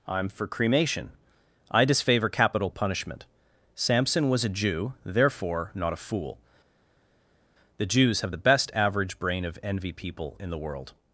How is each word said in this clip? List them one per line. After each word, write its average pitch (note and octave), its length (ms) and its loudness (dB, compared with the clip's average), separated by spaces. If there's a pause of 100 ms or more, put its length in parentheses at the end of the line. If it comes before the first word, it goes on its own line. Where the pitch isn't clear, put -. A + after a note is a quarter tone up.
"I'm F#2+ 220 -2
for G2+ 180 -6
cremation." A#2+ 640 0 (580)
"I A#2 160 4
disfavor B2 420 2
capital G2+ 440 2
punishment." - 560 -4 (480)
"Samson C3 540 2
was A#2+ 160 2
a G#2 40 0
Jew, G2+ 440 -2 (100)
therefore F2+ 720 0
not E2+ 180 -2
a E2 100 -8
fool. D#2+ 380 -6 (1400)
The G#2 80 0
Jews A#2 340 4
have F#2+ 100 -4
the F2+ 80 -6
best C3 360 4
average G2+ 440 0
brain F2+ 280 -2
of E2 180 -6
envy F#2+ 300 -4
people E2 460 -8
in F#2 100 -8
the E2 80 -4
world. C#2+ 360 -8 (200)